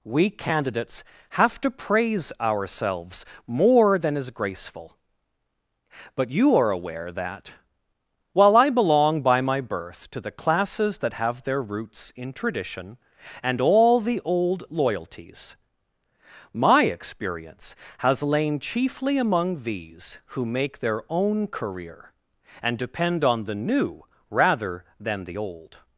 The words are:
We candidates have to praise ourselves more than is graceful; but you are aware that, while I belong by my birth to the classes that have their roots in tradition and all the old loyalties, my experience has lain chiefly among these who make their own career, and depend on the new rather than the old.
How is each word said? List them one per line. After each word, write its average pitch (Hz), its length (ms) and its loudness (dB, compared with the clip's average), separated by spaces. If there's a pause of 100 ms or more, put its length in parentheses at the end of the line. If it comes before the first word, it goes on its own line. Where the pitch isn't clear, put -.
We 156 280 0
candidates 135 720 -4 (280)
have 220 300 0
to 277 80 0
praise 220 720 -2
ourselves 98 800 -2 (220)
more 196 540 4
than 147 180 0
is 127 140 -6
graceful; 95 680 -8 (1200)
but 131 160 -2
you 247 240 4
are 120 160 4
aware 87 400 -6
that, 90 400 -8 (840)
while 202 240 8
I 277 140 8
belong 156 500 4
by 127 200 4
my 135 200 0
birth 90 480 -8
to 127 120 -8
the 107 100 -8
classes 196 680 0
that - 240 -4
have 120 220 -2
their 135 180 -2
roots 107 540 -8
in 127 180 -10
tradition 107 640 -6 (460)
and 127 180 -2
all 220 400 6
the 233 200 -2
old 175 500 -2
loyalties, 95 840 -4 (960)
my 202 340 4
experience 87 880 -8 (240)
has 131 240 2
lain 147 340 0
chiefly 262 640 -2
among 180 420 0
these 87 560 -10 (160)
who 123 140 -4
make 131 320 -4
their 110 320 -2
own 208 340 0
career, 90 680 -10 (520)
and 117 160 -2
depend 170 440 -2
on 120 200 4
the 104 120 -4
new 113 460 -2 (300)
rather 110 520 0 (160)
than 104 260 -4
the 87 120 -8
old. 87 440 -10 (180)